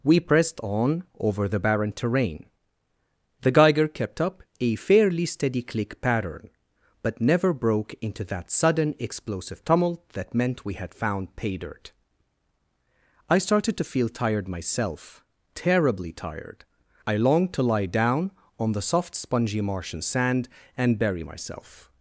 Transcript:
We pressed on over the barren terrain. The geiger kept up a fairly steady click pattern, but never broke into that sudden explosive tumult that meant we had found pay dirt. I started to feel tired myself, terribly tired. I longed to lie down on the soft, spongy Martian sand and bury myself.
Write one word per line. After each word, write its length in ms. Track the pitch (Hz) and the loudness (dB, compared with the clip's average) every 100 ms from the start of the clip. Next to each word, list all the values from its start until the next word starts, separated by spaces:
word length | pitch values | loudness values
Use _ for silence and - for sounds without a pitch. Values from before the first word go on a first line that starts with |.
We 160 | 139 170 | 6 4
pressed 400 | 170 151 160 - | 6 2 2 -4
on 420 | 104 104 123 165 - _ | -4 0 0 0 -6 _
over 280 | 107 101 101 | -2 0 -2
the 120 | 101 | 0
barren 320 | 107 107 104 | 0 0 0
terrain. 540 | - 120 131 117 76 - _ _ _ _ _ _ _ _ _ | -2 -2 0 -2 -4 -16 _ _ _ _ _ _ _ _ _
The 100 | 135 | 4
geiger 340 | 127 156 151 156 | 6 6 4 0
kept 360 | - 113 - | -2 -6 -2
up 200 | 175 - _ _ | -4 -4 _ _
a 160 | 123 | -2
fairly 520 | 110 - 202 208 165 | -2 4 6 6 2
steady 380 | 170 - 139 123 | -4 -2 -2 -2
click 380 | 120 110 104 - | -4 -4 -4 -4
pattern, 480 | 127 117 95 76 98 _ _ _ _ _ | 0 0 -2 -10 -18 _ _ _ _ _
but 200 | 117 - | -4 0
never 300 | 117 175 190 | 2 4 2
broke 440 | 139 113 107 107 - | 2 2 0 -2 -8
into 240 | 107 - | -8 -6
that 260 | 95 92 - | -8 -8 -6
sudden 440 | - 165 160 151 - | 0 2 2 -2 -2
explosive 640 | 120 - - 95 - 90 | -10 -8 -6 -8 -8 -10
tumult 420 | - 170 175 170 _ | 2 2 2 -2 _
that 240 | 98 90 | -10 -2
meant 300 | 120 123 123 | 0 0 -2
we 100 | 101 | -8
had 180 | 95 92 | -8 -10
found 420 | - 110 98 92 | -4 -2 -2 -6
pay 220 | - 110 92 | -6 -6 -4
dirt. 360 | 80 - - _ _ _ _ _ _ _ _ _ _ _ _ _ _ | -8 -12 -20 _ _ _ _ _ _ _ _ _ _ _ _ _ _
I 100 | 180 | 0
started 360 | - 208 202 - | 4 2 2 -2
to 60 | |
feel 260 | 156 131 117 | -2 0 0
tired 380 | - 117 107 95 | 0 0 0 -2
myself, 760 | 87 - - 104 76 - - _ _ _ | -6 -4 -2 -2 -4 -14 -20 _ _ _
terribly 580 | - 175 185 147 95 87 | -4 0 2 2 0 -8
tired. 520 | - 82 78 - - - _ _ _ - | -8 -10 -10 -14 -18 -20 _ _ _ -4
I 100 | 107 | 2
longed 360 | 120 160 185 | 4 4 2
to 100 | - | 0
lie 240 | 123 110 98 | 0 0 0
down 440 | 110 117 135 190 _ _ - | 0 2 0 -4 _ _ -4
on 140 | 110 | -2
the 80 | 101 | -2
soft, 320 | - 170 175 | 0 -2 -2
spongy 460 | - - 120 113 107 | -12 -2 0 0 -2
Martian 420 | 101 95 - 82 | -2 -4 -6 -8
sand 440 | - 127 127 127 120 - - - | -4 -2 0 0 -4 -14 -16 -2
and 220 | 123 110 | 0 2
bury 240 | 110 90 | 0 -2
myself. 680 | 76 - - - - - - _ | -8 -12 -12 -14 -14 -20 -20 _